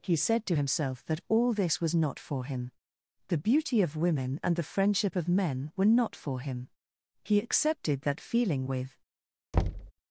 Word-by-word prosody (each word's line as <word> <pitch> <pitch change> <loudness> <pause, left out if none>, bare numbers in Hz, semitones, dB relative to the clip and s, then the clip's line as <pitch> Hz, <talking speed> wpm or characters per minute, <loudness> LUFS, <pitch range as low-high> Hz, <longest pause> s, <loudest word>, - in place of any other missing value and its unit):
He 175 - +2
said 225 +9 +1
to 175 - +2
himself 140 -3 0
that 160 0 -2
all 235 +2 +3
this 185 -7 +1
was 165 -1 0
not 160 -4 0
for 130 -3 -5
him; 125 -2 -5 0.6
the 175 - 0
beauty 240 - +2
of 160 -4 0
women 145 -5 0
and 170 - +2
the 170 -3 -3
friendship 200 0 +1
of 175 -2 -1
men 155 -6 0
were 200 +2 +4
not 235 0 +3
for 130 -3 -5
him. 125 -2 -6 0.5
He 205 -1 +3
accepted 235 - +1
that 145 +1 -1
feeling 170 - 0
with 130 0 -4
165 Hz, 170 wpm, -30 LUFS, 140-205 Hz, 0.6 s, were